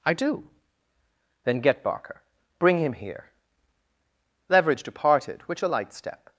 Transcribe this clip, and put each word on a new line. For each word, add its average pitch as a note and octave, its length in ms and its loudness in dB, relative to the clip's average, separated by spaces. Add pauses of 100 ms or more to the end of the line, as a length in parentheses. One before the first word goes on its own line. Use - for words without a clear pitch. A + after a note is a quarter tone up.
"I D#3+ 80 2
do." C4+ 360 -4 (920)
"Then B2 180 -2
get B2+ 220 2
Barker. - 380 -6 (380)
Bring F3 200 4
him D3 140 -2
here!" - 380 -14 (1160)
Leverage E3 340 4
departed C#3+ 640 0
which E3+ 140 -8
a G3 60 -2
light B2 280 -4
step. - 340 -14 (100)